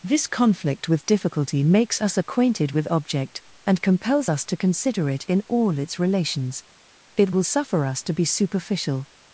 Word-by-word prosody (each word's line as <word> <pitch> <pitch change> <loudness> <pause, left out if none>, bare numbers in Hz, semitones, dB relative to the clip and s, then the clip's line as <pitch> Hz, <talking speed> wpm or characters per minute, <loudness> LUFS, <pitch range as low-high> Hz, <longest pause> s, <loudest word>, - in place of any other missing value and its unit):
This 295 +10 +2
conflict 185 - 0
with 165 -2 +1
difficulty 155 -9 0
makes 205 +10 +4
us 205 -3 0
acquainted 220 - +1
with 155 +2 -1
object, 145 -4 -3 0.2
and 190 -3 +3
compels 220 - +2
us 150 -3 -1
to - - -3
consider 185 - 0
it 135 0 -4
in 190 +2 +1
all 225 -9 +1
its 145 +5 -5
relations. 160 -8 -1 0.5
It 200 -3 +4
will 185 0 +2
suffer 185 - 0
us 130 -1 -3
to 175 - -3
be 175 +1 0
superficial." 170 -6 -1
180 Hz, 165 wpm, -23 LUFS, 150-205 Hz, 0.5 s, makes